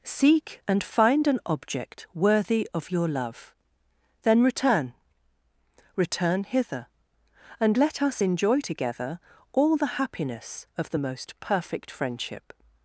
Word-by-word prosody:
Seek 305 +3 +3
and 200 0 +2
find 255 +7 +4
an 270 -4 +3
object 145 -6 -5
worthy 215 +5 +3
of 165 -2 -5
your 175 -2 0
love; 125 -7 -5 0.7
then 225 +1 +6
return 240 - +3 1.0
return 180 +1 0
hither, 250 +4 -2 0.7
and 220 0 +3
let 290 +1 +2
us 275 -7 +1
enjoy 200 +8 +3
together 130 - -5 0.3
all 300 +4 +4
the 295 -4 -2
happiness 145 - -5
of 165 - -5
the 160 - -1
most 130 -3 -5
perfect 195 -5 -3
friendship." 125 -4 -6
200 Hz, 120 wpm, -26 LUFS, 160-255 Hz, 1.0 s, then